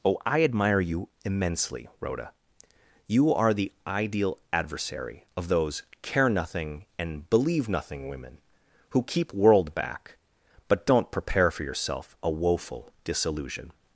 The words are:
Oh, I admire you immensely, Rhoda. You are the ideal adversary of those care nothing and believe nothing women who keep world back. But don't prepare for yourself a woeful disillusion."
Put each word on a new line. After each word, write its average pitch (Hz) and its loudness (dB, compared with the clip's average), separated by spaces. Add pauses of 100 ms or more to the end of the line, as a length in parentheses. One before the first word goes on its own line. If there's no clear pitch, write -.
Oh, 98 2
I 151 2
admire 104 4
you 85 -2 (160)
immensely, 85 -4 (120)
Rhoda. 62 -8 (760)
You 139 4
are 110 4
the 98 -2 (140)
ideal 101 -2 (120)
adversary 73 -6 (120)
of 90 -6
those 80 0 (180)
care 135 0
nothing 82 -4 (120)
and 80 -8
believe 135 2
nothing 71 -4
women 64 -12 (500)
who 127 0
keep - -4
world 98 6
back. - -8 (500)
But 101 2
don't 127 4
prepare 90 2
for - -8
yourself 67 -6
a 85 0
woeful 80 -2 (100)
disillusion." 76 -4 (240)